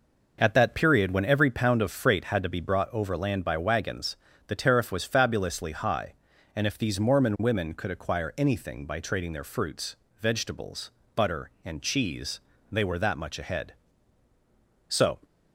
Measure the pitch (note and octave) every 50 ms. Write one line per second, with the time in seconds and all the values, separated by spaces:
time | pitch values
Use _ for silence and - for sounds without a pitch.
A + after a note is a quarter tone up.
0 | _ _ _ _ _ _ _ - A2+ A2 - C3 A#2+ A2 - - E3 D#3+ D3+ G#2+
1 | F#2+ F2+ F2+ F#2+ - - C#3 C3+ D3+ C3+ - - B2+ B2 B2 A2+ G#2+ F2 - -
2 | - C3+ G#2+ E2 - - G#2 G2+ F#2 F2+ F#2 F2 D#2+ E2+ F#2+ G2 F2+ - - A2
3 | G#2 F#2+ F#2 D#2+ F#2 G2+ G2+ G2 F#2 F2+ D#2+ D#2+ E2+ G#2 A2+ A2+ - - A#1+ B1
4 | - - - _ _ _ _ _ _ - G#2 - - C#3 B2+ A#2+ A2+ - G2 F2+
5 | - - - C3 C3 A#2+ A2 G#2 F#2 F2 - - F2+ D#2+ D#2 - - G#2+ E2+ B1+
6 | G1+ - - _ _ _ _ _ _ _ _ G#2+ G#2 G#2 - - A#2+ G#2+ G2 F#2+
7 | G#2+ A#2+ C#3 C#3 C3 A2+ G#2 G2+ G#2 A#2+ A2+ F#2+ E2+ D#2 D#2+ - - G2+ F2 -
8 | - - F#2 E2+ E2 D2+ - - C#3+ C#3+ A#2+ - - D2+ A#1+ B1 C#2+ D#2 D2 E2
9 | E2+ - G#2+ F#2+ F2+ E2+ D#2+ D2 C#2+ - - B2+ G2+ D2+ - - - - - _
10 | _ _ _ _ - A2+ A#2 A2+ - - G#2 - G#1+ G1+ - - - - _ _
11 | _ _ _ - G#2+ F2+ E2+ C#2+ C2 - _ _ _ F2 E2 D2 - - - C#3+
12 | B2 F2+ C2+ A#1+ C2 - - - _ _ _ _ _ _ G2+ A2 G#2 F2+ F2 F2
13 | G2+ G#2 D#2+ C#2+ D#2+ D2+ - - C#2+ - F#2 D2+ - - - _ _ _ _ _
14 | _ _ _ _ _ _ _ _ _ _ _ _ _ _ _ _ _ _ - -
15 | A#2 E2+ - - _ _ _ _ _ _